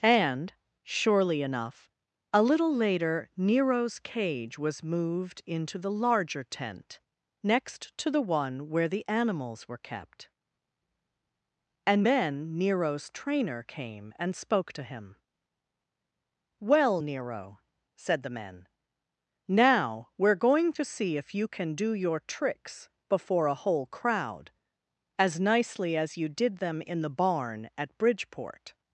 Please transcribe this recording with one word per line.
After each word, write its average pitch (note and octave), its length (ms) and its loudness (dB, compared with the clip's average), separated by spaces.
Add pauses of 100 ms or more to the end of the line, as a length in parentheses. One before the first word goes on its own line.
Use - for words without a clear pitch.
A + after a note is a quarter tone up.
And, F3+ 520 4 (300)
surely F#3+ 580 2
enough, B2 480 -4 (440)
a G#3 80 8
little D#4 320 4
later F3 640 0
Nero's A#3+ 640 2
cage C#3+ 580 -4
was D3+ 260 -4
moved E3+ 640 -4
into E3 320 -4
the F#3+ 140 -6
larger G#3 520 0
tent, - 560 -10 (440)
next - 560 -2
to - 100 -2
the D4 120 2
one D3 480 -2
where E3 180 0
the F#3+ 200 -4
animals F#3 600 -2
were A#2+ 120 -10
kept. - 500 -12 (1600)
And G3+ 200 4
then D#3+ 520 0
Nero's F3 540 0
trainer G#3 520 -4
came G#2+ 540 -12
and F3 180 -4
spoke - 380 -2
to C#3+ 100 -10
him. A2 340 -12 (1400)
"Well, A3+ 420 4
Nero," B2 600 -6 (360)
said D3+ 280 -2
the B2 120 -6
men, F#2 320 -10 (800)
"now F#3 680 4
we're G3+ 320 4
going D#4 260 4
to D4 120 -2
see F3 320 -2
if - 160 -8
you G#3 140 -2
can E3 260 -4
do G#3+ 200 0
your F3 280 0
tricks - 680 -6 (220)
before F3 380 2
a C#3 120 0
whole D#3 280 0
crowd, C3+ 640 -4 (680)
as F3 220 2
nicely G3 580 2
as D#3 180 -2
you D#3 140 -2
did G3+ 280 0
them E3 260 -4
in E3+ 180 -4
the D3 140 -4
barn B2+ 520 0 (100)
at D3 200 -8
Bridgeport. - 760 -2 (200)